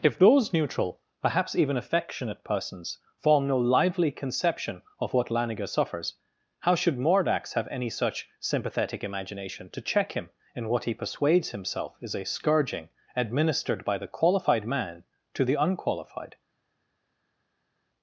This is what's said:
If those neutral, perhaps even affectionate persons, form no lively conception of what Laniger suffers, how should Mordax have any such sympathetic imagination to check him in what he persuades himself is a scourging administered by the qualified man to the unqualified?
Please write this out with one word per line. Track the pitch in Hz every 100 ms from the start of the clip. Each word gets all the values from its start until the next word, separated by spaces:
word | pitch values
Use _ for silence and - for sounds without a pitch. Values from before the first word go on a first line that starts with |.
If | 151 -
those | 190 277 214
neutral, | 165 147 - 95 - _ _
perhaps | 123 170 -
even | 185 139 131
affectionate | - 170 - - 117 104
persons, | - 101 - 92 85 - _ _
form | 151 151 139
no | 131
lively | 120 127 180 180 160
conception | - 135 - 175 - - 90 _ _
of | 113
what | 127 120
Laniger | 117 117 104 98
suffers, | - 139 85 82 - _ _ _ _
how | -
should | 180 - 127
Mordax | 139 196 139 92 -
have | - 117
any | 131 123
such | - 120 - - _
sympathetic | - 135 110 - 107 104
imagination | 101 98 95 98 95 - 92
to | -
check | - 208 190
him | 117 90 _ _
in | - 113
what | 117
he | -
persuades | 110 104 - 143 175 -
himself | 104 92 101 78 _
is | 113
a | 101
scourging | 98 - 151 156 131 87 80 _ _
administered | - 113 127 160 147 - 101
by | - 98
the | 95
qualified | - 170 196 - 120
man | 107 135 92 85 _ _ _
to | -
the | 127
unqualified? | 139 156 190 - 87 - - 80 - _ _ _ _ _ _ _ _ _ _ _ _ _ _ _ _